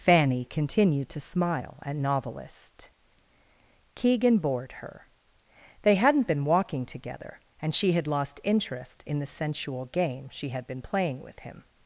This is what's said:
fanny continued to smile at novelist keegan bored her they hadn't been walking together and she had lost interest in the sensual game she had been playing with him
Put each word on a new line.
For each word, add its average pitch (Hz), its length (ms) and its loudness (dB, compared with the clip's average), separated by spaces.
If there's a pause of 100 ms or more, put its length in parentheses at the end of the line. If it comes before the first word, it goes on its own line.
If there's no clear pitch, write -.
fanny 135 440 4
continued 151 640 2
to - 100 -10
smile 170 640 -2
at 143 120 -6
novelist 139 920 -4 (1040)
keegan 240 460 4
bored 135 400 -2
her - 260 -14 (800)
they 208 100 6
hadn't 254 320 6
been 143 180 0
walking 147 440 0
together - 520 -10 (220)
and 156 140 -2
she 190 160 4
had 165 160 0
lost 143 360 -4
interest 202 640 -2
in 147 140 -2
the 143 80 -4
sensual 143 580 -6
game 131 460 -2
she - 180 -8
had 127 160 -6
been 131 160 -8
playing 156 400 -2
with - 200 -16
him - 240 -16 (200)